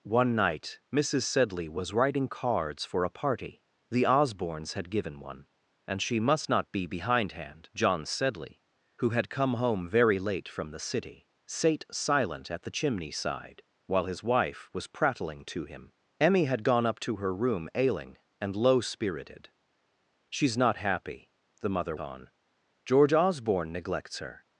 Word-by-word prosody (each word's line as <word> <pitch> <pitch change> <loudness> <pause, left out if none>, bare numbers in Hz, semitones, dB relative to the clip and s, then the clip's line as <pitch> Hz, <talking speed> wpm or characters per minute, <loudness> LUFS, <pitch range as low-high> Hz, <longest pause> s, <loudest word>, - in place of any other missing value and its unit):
One 120 +3 +3
night 95 -8 0
Missus 140 -3 +2
Sedley 95 - +1
was 90 +5 -6
writing 135 +3 +3
cards - - -2
for 90 - -1
a 90 - 0
party; - - -4 0.3
the 125 +2 +3
Osbornes 100 - +2
had 85 - -7
given 80 -9 -4
one, 70 -1 -14 0.4
and 95 0 -4
she 115 +1 +1
must 145 +7 +2
not - - +1
be 95 -3 -3
behindhand; 85 - -2
John 85 -6 +2
Sedley, 135 - -3 0.3
who 120 - +2
had 115 -1 0
come 130 -3 0
home 110 -8 0
very 115 +1 +5
late 95 +1 -4
from 75 - -7
the 80 - -12
City, - - -6 0.2
sate 160 -2 +1
silent 110 - 0
at 85 0 -7
the - - -9
chimney 100 - -1
side, - - -5 0.2
while 95 -2 +1
his 90 0 -7
wife 120 +2 0
was - - -7
prattling 75 -3 -1
to - - -5
him; - - -17 0.3
Emmy 170 +3 +6
had 125 -5 -1
gone 120 -2 +4
up 115 0 -2
to 115 -3 -3
her 95 -1 -2
room 95 -5 -1
ailing 75 - 0 0.2
and 100 -1 -4
low 125 +4 +5
spirited. - - -6 0.8
"She's 135 -6 +1
not 125 -4 +4
happy," 95 -3 -4 0.3
the 105 - -2
mother 90 -3 -2
on. 65 -1 -11 0.6
"George 145 +4 +7
Osborne 115 - +2
neglects 90 0 -5
her. - - -12
105 Hz, 160 wpm, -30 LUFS, 85-125 Hz, 0.8 s, George